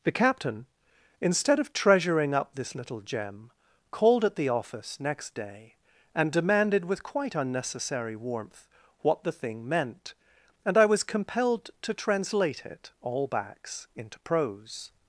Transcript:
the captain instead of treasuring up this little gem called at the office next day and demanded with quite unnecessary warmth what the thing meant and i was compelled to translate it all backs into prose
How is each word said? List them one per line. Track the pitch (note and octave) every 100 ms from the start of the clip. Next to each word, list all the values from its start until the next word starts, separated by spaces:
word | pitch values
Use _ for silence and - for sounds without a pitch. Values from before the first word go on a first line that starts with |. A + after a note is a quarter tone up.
the | -
captain | - A3 F3 C#3+ G#2+ B2 _ _ _ _ _
instead | F3 F3+ - D4
of | C#4+
treasuring | - G3+ F#3+ F3 D#3+ C#3+
up | C#3 -
this | C#3 B2
little | C3 A#2+ A#2
gem | G#2 A#2 G2+ G2+ A2+ _ _ _ _
called | - A3 A#3+
at | G3+
the | F#3 C#3
office | A#2+ - A#2 - -
next | C#3+ C#3+ -
day | - G#2 G2 A2+ _ _ _ _
and | - D#3+
demanded | D#3+ E3+ G#3 G#3+ G3
with | F3 F#3+
quite | - C#4+ C#4
unnecessary | D#3+ C3 B2+ - B2 - C3+ A2+
warmth | A2 B2 A#2 F#2+ - _ _ _ _
what | D3 D#3+
the | F3
thing | - B2 A2 A#2
meant | E3 B2+ G2 - - _ _ _ _
and | G#3+ F#3+
i |
was | G#3+ G#3
compelled | - A3 G3 A#3 B3 A#3 - _
to | -
translate | G#3+ - G3 F#3+ G#3 F3 B2+ -
it | - - _
all | B2 B2+ C#3
backs | A#2 G2+ - - - - -
into | A2 -
prose | - E3 C3+ G2+ A2 - - _